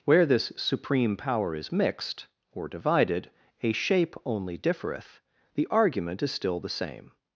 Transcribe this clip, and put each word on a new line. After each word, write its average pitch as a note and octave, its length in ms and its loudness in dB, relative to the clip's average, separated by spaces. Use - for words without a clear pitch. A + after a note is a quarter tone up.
Where E3+ 220 6
this C3 300 2
Supreme B2+ 600 0
Power G#2+ 400 -2
is D#2 160 -8
mixed, - 560 -4
or E2 160 -8
divided, F2+ 640 0
a A#2 100 0
shape E3+ 440 0
only F#2+ 320 -4
differeth, F2 640 -4
the D3+ 140 0
Argument B2+ 560 0
is C#3 80 -2
still F2+ 280 -2
the - 100 -6
same. B1+ 420 -8